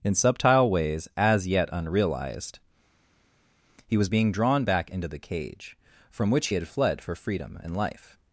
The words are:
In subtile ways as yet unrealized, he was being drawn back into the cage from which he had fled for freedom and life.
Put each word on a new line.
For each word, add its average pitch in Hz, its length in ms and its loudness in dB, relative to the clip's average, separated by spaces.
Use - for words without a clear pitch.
In 101 120 0
subtile 127 540 4
ways 80 460 0
as 104 320 2
yet 92 240 2
unrealized, 80 880 -2
he 110 120 2
was 101 100 2
being 110 240 2
drawn 123 320 0
back 95 260 0
into 85 200 -6
the 73 100 -10
cage - 580 -8
from 107 220 -2
which 147 180 0
he - 80 -2
had 85 140 -2
fled 127 320 0
for 85 160 -8
freedom - 460 -8
and 85 140 -8
life. - 420 -8